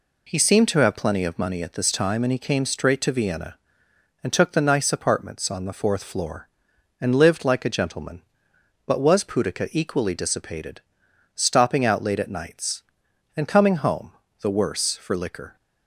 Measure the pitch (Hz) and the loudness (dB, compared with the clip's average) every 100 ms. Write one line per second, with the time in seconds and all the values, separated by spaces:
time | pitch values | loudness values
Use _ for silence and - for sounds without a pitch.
0 | _ _ - 160 - 208 226 160 113 - | _ _ -8 -2 4 6 6 4 4 2
1 | 110 98 87 - 92 90 82 - 95 - | -2 0 -2 -2 -4 -4 -6 -4 -4 -2
2 | 98 110 123 127 - 139 131 - 131 135 | -2 0 -2 -2 -2 -2 -2 0 0 2
3 | - 123 101 80 82 - _ _ _ _ | 0 -2 -2 -4 -8 -16 _ _ _ _
4 | _ _ 131 - 175 160 143 143 - - | _ _ -2 2 2 4 2 2 0 -2
5 | - 113 98 104 - 95 95 - 107 98 | 0 0 -2 -10 -8 -6 -8 -4 -2 -2
6 | - 95 80 80 - _ _ _ _ _ | -4 -6 -6 -8 -18 _ _ _ _ _
7 | 127 127 160 160 143 127 123 - 90 - | 0 6 6 6 -2 0 -2 -2 -2 -4
8 | 78 87 _ _ _ _ _ _ - 131 | -12 -16 _ _ _ _ _ _ -4 2
9 | 139 196 - - 101 - 98 160 160 143 | 4 4 2 -2 -2 -4 -4 -4 -2 -2
10 | 104 87 82 - - 80 80 - _ _ | -2 -4 -4 -6 -8 -10 -10 -16 _ _
11 | _ _ _ - - 127 123 143 120 101 | _ _ _ -4 2 4 4 2 2 0
12 | 104 101 - 90 82 - - - _ _ | 0 -2 -4 -8 -10 -10 -8 -8 _ _
13 | _ _ _ - 147 202 202 175 123 80 | _ _ _ -8 2 4 4 2 -2 -2
14 | - _ _ _ 107 101 90 - - - | -8 _ _ _ -2 0 -2 -2 -6 -6
15 | - 92 87 - 69 _ _ _ | -6 -4 -4 -10 -18 _ _ _